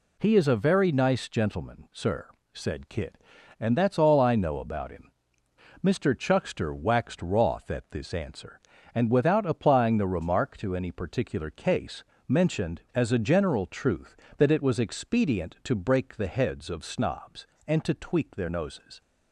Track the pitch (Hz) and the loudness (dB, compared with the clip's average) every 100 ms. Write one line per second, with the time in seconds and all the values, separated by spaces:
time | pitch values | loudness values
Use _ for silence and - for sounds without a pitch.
0 | _ _ 202 220 143 113 143 190 190 131 | _ _ 4 4 4 2 4 4 4 4
1 | 131 131 - - 107 92 65 - - - | 2 2 -2 0 0 -2 -10 -14 -20 -4
2 | 113 82 - _ _ - - 76 69 - | -4 -4 -10 _ _ -10 -6 -6 -8 -8
3 | 90 _ _ - - - 113 120 190 - | -8 _ _ -20 -20 -6 0 2 2 2
4 | 151 147 123 117 85 71 69 76 65 - | 4 6 4 2 0 -4 -6 -8 -8 -14
5 | - _ _ _ _ _ - - 185 190 | -20 _ _ _ _ _ -20 -2 -2 2
6 | 151 117 - 190 - - 78 71 85 120 | 0 0 2 0 0 -6 -6 -2 0 0
7 | - - 85 101 104 60 - 69 _ - | -2 -10 -2 2 2 0 -6 -10 _ -12
8 | - 87 71 - - - _ - - 117 | -8 -8 -8 -14 -20 -20 _ -20 -8 -2
9 | 117 123 139 208 190 - 151 131 117 113 | 2 4 4 2 0 0 4 6 4 2
10 | 95 90 82 92 135 - 101 90 90 - | 2 -2 0 0 -2 -6 -6 -4 -6 -8
11 | 90 - 113 92 78 - - 180 101 - | -8 -6 -4 -6 -8 -4 -2 -2 -4 -16
12 | - _ - 139 185 - 90 90 _ - | -20 _ 0 2 2 0 -6 -6 _ -2
13 | 113 120 104 180 196 120 90 - 135 87 | 0 0 2 2 2 -2 -4 -2 -2 -2
14 | - _ - - 143 151 139 123 110 - | -8 _ -20 0 2 4 2 0 -4 -6
15 | - 233 202 104 78 - - 110 90 131 | -2 0 0 -2 -4 -12 -4 -2 2 0
16 | 127 - 95 123 113 71 - 80 - - | 0 -6 -4 -2 -2 -4 -8 -10 -8 -4
17 | 104 - - - - _ - 156 - 147 | -4 -4 -12 -20 -20 _ -2 -2 -2 -6
18 | - 175 - - 85 85 73 - _ - | -2 -4 -4 -6 -4 -4 -6 -12 _ -20
19 | _ _ _ | _ _ _